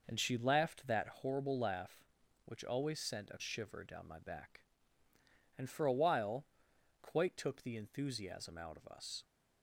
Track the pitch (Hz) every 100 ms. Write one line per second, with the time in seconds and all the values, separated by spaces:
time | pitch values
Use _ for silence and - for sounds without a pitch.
0 | - 117 - 123 123 147 165 - 131 107
1 | - - 131 139 139 131 110 90 90 -
2 | _ _ _ _ - 113 - 123 151 156
3 | - 110 104 - - - 104 - 90 85
4 | 85 80 - 80 - - _ _ _ _
5 | _ _ _ - _ - 131 - 147 127
6 | 170 139 104 123 - _ _ _ _ _
7 | - 156 180 - 143 127 123 113 104 -
8 | 139 117 92 90 - 82 82 76 - -
9 | - - - _ _ _